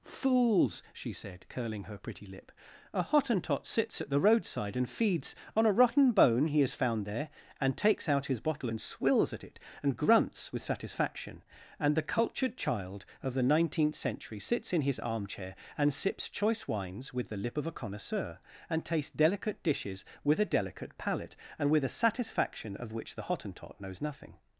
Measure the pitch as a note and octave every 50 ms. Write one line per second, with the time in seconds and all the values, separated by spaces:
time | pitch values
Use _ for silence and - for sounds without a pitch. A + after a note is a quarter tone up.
0 | _ - - - - C4+ B3+ B3+ B3 A#3 G#3+ F#3 D3 A2 - - - - _ -
1 | - A#2+ G2+ - - G2+ F2+ F2 - - - C3 A#2+ A2+ A2 G#2 F#2 F#2+ G#2 G2
2 | - A#2 G2 - G#2 F#2+ F#2+ - - - _ - - - - - - - - G3
3 | E3+ - - D4 - - D#4+ F3+ C#3 - D3 - - - - A#3 - - - -
4 | - - C#3 C#3+ D#3 G#3 A3+ A3+ - - - B2 G#2 G#2 G2+ B2+ B2+ - - -
5 | A#3 G#3 F#3 D3+ - - - - - - - A3 A3+ A3 F#3+ G#3 B3 A#3+ - C#4+
6 | C#4 B3+ G#3 G3 D#3+ B2 A2+ B2 D3 D#3+ C#3+ D3+ C#3 B2+ - - C3+ A#2+ A#2 A2
7 | G2+ G2+ G#2 A#2+ D3+ - - - - - - _ C3+ C3+ C3+ - - G#3+ G#3 -
8 | - - C#3+ C#3 C3+ - C3 A2 - D#3 D#3 - - A#2 A2+ A2+ - - - -
9 | B3+ C4 C#4 A#3+ D#3+ - - - - F2+ _ - - - - - - C#3+ C3+ -
10 | D3+ F3 A3+ G#3 A#2+ - - - - - - A#2 - - B2+ - - G#2+ - -
11 | D#3 - _ - - G#2+ F#2+ E2+ _ _ - - - - - _ D#3+ D3 D3+ D#3
12 | D3 - - - D#3 - - - C4+ A#3+ - - - D#3 B2 G#2 F#2 F#2 G2 G2+
13 | - - - _ - C3+ A#2+ C3 B2 B2+ D3 D#3+ E3+ D#3 - E3 D3+ D3+ D3+ -
14 | - B2+ A2 - - - A2 G2+ - - - - - - - D#3+ C3 C#3 B2+ -
15 | - G#2 A2+ A2 G2+ G2 - - F#2+ F#2+ F#2 - - - - - D3 D3 C#3 -
16 | - G3 - - - - - - G#3 F#3 D3 - - - A#2 G2+ F#2+ F2+ F2+ G#2+
17 | C3 - - B2 A#2 - A2 G2+ G2+ A#2+ - D3+ C3+ E3 D#3+ - - G2+ G2 G#2
18 | - - G#3+ G3+ B2 F2 E2 - _ - - - - _ E3+ D#3+ - - E3+ D#3
19 | C#3+ - - B2 D3 E3+ G3+ G3+ - A3 G3+ - _ E3 C3+ - - G2+ F#2+ F#2+
20 | - - - - _ C#3+ D#3 D#3+ G#3 F3 - A#2 F#2+ F#2 - - C3 C#3+ - -
21 | - G3+ F#3+ A#2 E2+ - - - - - - - D3+ D3 D3+ D3+ C3+ C3 - -
22 | - A3+ - - A3+ - - - C#3+ - - - - G#2+ G2 - A2+ G#2+ A2 A2+
23 | - - - - - - F3+ C#3 - G#2 F2+ - - - - _ G2 F#2+ F#2 -
24 | C#3 D3+ C#3 - - - F2 _ _ _ _